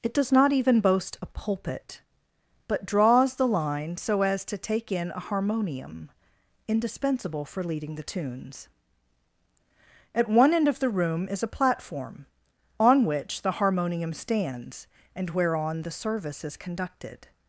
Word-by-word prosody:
It 230 0 -3
does 280 -2 +1
not 270 +2 +7
even 255 -4 +4
boast 190 -2 +1
a - - -8
pulpit, 200 -3 -7 0.7
but - - -3
draws 240 +5 +5
the 260 - +2
line 155 -6 -1
so 200 0 0
as 195 0 0
to 205 - -5
take 220 +3 -4
in 175 -2 -2
a 180 - -8
harmonium, 195 - -4 0.6
indispensable 225 - -2
for 185 +5 -6
leading 155 -2 -5
the 155 - -9
tunes. 135 -6 -8 1.5
At 235 0 +2
one 250 +9 +7
end 315 -3 +4
of 285 - +1
the 260 - +1
room 175 -3 -1
is 195 0 -5
a 230 - -1
platform, 145 - -2 0.5
on 250 +3 +7
which 150 -5 -3
the 190 - +1
harmonium 175 -4 0
stands, 165 - -5 0.3
and 185 -1 -5
whereon 160 -2 -1
the 170 0 -8
service 200 -8 -5
is 150 - -8
conducted. 180 0 -9
190 Hz, 150 wpm, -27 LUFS, 160-230 Hz, 1.5 s, not